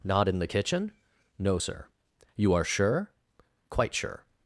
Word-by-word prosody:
"Not 100 +1 +3
in 95 -1 +2
the 85 - -1
kitchen?" 180 - 0 0.4
"No, 95 -2 +1
sir." 90 - -4 0.5
"You 105 -3 +4
are 85 -2 +4
sure?" 165 - +2 0.6
"Quite - - 0
sure." - - -4
100 Hz, 150 wpm, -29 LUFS, -, 0.6 s, You